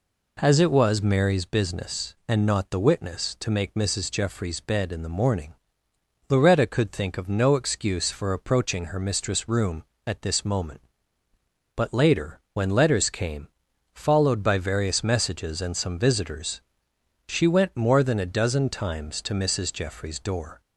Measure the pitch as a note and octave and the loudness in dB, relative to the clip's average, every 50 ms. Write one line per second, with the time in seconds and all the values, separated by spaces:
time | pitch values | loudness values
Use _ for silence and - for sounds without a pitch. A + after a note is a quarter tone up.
0 | _ _ _ _ _ _ _ - - D3 D3 D3 F3 D#3+ - C#3+ A#2+ G#2 G#2+ G#2+ | _ _ _ _ _ _ _ 0 4 4 6 6 4 4 4 4 4 4 2 2
1 | G2+ G#2 G2 F#2+ G2 G2 G2 F#2+ F2+ _ - A2 G2+ E2+ F2 E2+ - - - - | 2 2 4 4 4 2 2 0 -2 _ 0 0 0 0 -4 -8 -8 -8 -8 -10
2 | - - - _ _ - A#2 G#2+ G#2 G#2+ G#2 G2 F#2+ _ - F#2 G2 C3+ E3+ - | -10 -10 -14 _ _ 0 0 2 2 2 2 0 0 _ -4 2 2 2 2 2
3 | - F#2 E2+ - - - - _ - A2+ G#2+ G2+ G2+ - _ A2 G#2+ G2 - G#2 | -2 -12 -8 -8 -8 -8 -8 _ -4 -2 0 0 -2 -2 _ -2 -2 0 -2 -4
4 | E2+ - - - G2+ F#2 - - F#2+ F2 E2+ - _ - G#2+ G#2 F#2+ E2+ F2 E2 | -6 -4 -2 -2 -4 -4 -4 -6 -6 -6 -6 -8 _ -2 -2 -2 -2 -2 -6 -8
5 | E2 D#2+ E2+ F2+ A#2 C3+ A2+ F2 D#2+ D#2+ E2+ _ _ _ _ _ _ _ _ _ | -8 -6 -2 0 2 2 0 0 -4 -10 -18 _ _ _ _ _ _ _ _ _
6 | _ _ _ _ _ _ C#3 C3 C3+ F3 F#3 D#3 A#2+ - - - A2+ G2 - - | _ _ _ _ _ _ 2 4 6 6 6 6 2 0 0 -2 -2 -2 -2 -4
7 | G2+ F#2 - - F2+ F#2 G2+ G#2+ B2 C3+ C#3+ C3+ A#2+ - - _ - G#2 F#2 E2+ | -4 -4 -4 -6 -6 -4 0 2 4 4 2 2 0 -6 -6 _ -2 -2 -2 0
8 | - - - - G#2 G2 F#2+ F2+ _ - C3 B2+ - - - F#2 F2 E2 F#2+ F#2+ | -2 -4 -6 -4 -2 -2 -2 -4 _ 0 0 0 0 0 -4 -6 -6 -6 -6 -4
9 | F#2+ G2 F#2+ - - - G2 - - - A2+ A#2 A2 F#2 D#2+ D#2+ - _ _ _ | -4 -2 -4 -4 -4 -2 -4 -4 -2 0 0 0 0 0 -2 -6 -10 _ _ _
10 | _ A#2+ G#2 _ - G2+ - - - G#2 G2+ G2 F2 D2+ C2+ - _ _ _ _ | _ -8 -8 _ -4 -2 -2 -2 -2 0 -2 0 -2 -4 -10 -16 _ _ _ _
11 | _ _ _ _ _ _ _ _ _ _ _ _ _ _ _ - A#2 - - A2+ | _ _ _ _ _ _ _ _ _ _ _ _ _ _ _ -4 -4 -2 0 2
12 | C#3+ E3 C#3 F#2+ D2 D#2 - _ _ _ _ G#2 G2 F#2+ G2 A#2 D3+ D#3+ C#3+ G2 | 4 4 4 2 0 -8 -12 _ _ _ _ -2 -2 2 4 4 4 4 4 2
13 | F2 - - - F#2 E2 D2+ D2 D2 - _ _ _ _ _ _ _ _ _ - | 0 -2 -4 -4 -6 -6 -6 -10 -12 -16 _ _ _ _ _ _ _ _ _ -4
14 | - D3 D3+ D3+ D3+ C#3+ B2 A2 F#2+ A2 G2 G2 F2 G2 F#2+ G2+ G2+ F#2+ F2 - | 0 2 4 4 4 4 2 2 2 2 0 2 0 0 0 0 0 0 -2 -2
15 | - G#2+ A#2+ A2+ - - F2+ - - D#2+ D#2+ E2+ F#2 F2 F2 - - F#2+ F2 E2+ | 0 0 0 0 0 -4 -4 -6 -6 -6 -6 -4 -6 -4 -4 -4 -4 -4 -2 2
16 | A#2 C3+ B2+ G2+ F2+ - D2+ D2 E2 - - - _ _ _ _ _ _ _ _ | 2 2 2 2 -4 -6 -8 -10 -8 -10 -10 -10 _ _ _ _ _ _ _ _
17 | _ _ _ _ _ - - - E3+ E3+ E3 F#3 F#3+ F#3 _ A#2+ A2+ A2+ C3 C#3 | _ _ _ _ _ -8 0 2 2 4 6 4 2 2 _ 0 2 4 4 4
18 | C3+ B2+ A#2+ G#2 F#2 F2 F2+ G#2+ A2+ B2 B2 C#3 C#3 B2 - - G#2+ F2+ D#2+ D#2 | 4 2 0 0 -2 -2 0 0 0 2 2 0 0 0 -2 -4 -4 -4 -4 -6
19 | D2+ D#2 - - - - G#2+ G2 F#2+ F#2 - - F#2 E2+ - - E2 - - - | -8 -8 -10 -10 -6 -4 -2 -2 -2 -2 -2 -2 -4 -6 -6 -6 -8 -8 -8 -12
20 | - D#2+ D#2+ - _ G2 F#2+ F2 D#2 D#2 - _ _ _ _ | -12 -10 -10 -6 _ -4 -4 -4 -6 -10 -18 _ _ _ _